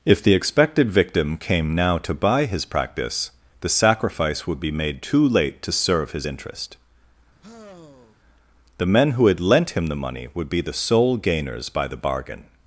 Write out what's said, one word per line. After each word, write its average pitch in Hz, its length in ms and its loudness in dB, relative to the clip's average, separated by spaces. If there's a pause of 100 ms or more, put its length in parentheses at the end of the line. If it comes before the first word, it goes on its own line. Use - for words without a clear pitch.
If - 200 4
the 101 100 6
expected 143 560 2
victim 85 480 2
came 80 380 -2
now 87 240 2
to 80 160 -6
buy 107 300 0
his 101 200 -6
practice, - 640 -6 (300)
the 87 100 -6
sacrifice 104 760 0
would 80 120 -4
be 76 120 -4
made 76 320 -4
too 147 240 2
late 87 340 0
to - 100 -8
serve 82 400 -2
his 73 140 -8
interest. - 540 -12 (2000)
The 92 80 -2
men 120 240 4
who 123 160 4
had 92 140 4
lent 127 360 2
him 82 120 -2
the 73 80 -4
money 64 380 -8
would 82 140 -6
be 85 140 -2
the 76 100 -6
sole 120 460 0
gainers 76 500 -4
by 71 200 -4
the 65 100 -10
bargain. 65 500 -6 (200)